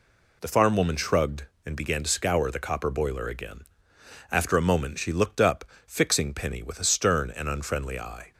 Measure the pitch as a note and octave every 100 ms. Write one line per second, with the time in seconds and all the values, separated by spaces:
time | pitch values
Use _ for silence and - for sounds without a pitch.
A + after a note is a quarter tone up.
0 | _ _ _ _ - A2+ G#2+ G#2 F2 D2+
1 | - F2 D2 D2 C#2+ _ - D2+ D#2 D2+
2 | D2+ - F#2 F2 C2+ - - D2 D2+ C#2
3 | D2 C2 A#1+ B1 A1 G1+ - _ _ _
4 | - - - E2+ E2+ F2 E2+ F2 C#2 D#2
5 | - E2+ - - G2+ - - - _ -
6 | - - D2 C#2 C#2 B1 A#1+ - - -
7 | G2+ E2 C2 - D2 C#2+ C#2 D2 C2 B1+
8 | A#1 A#1 -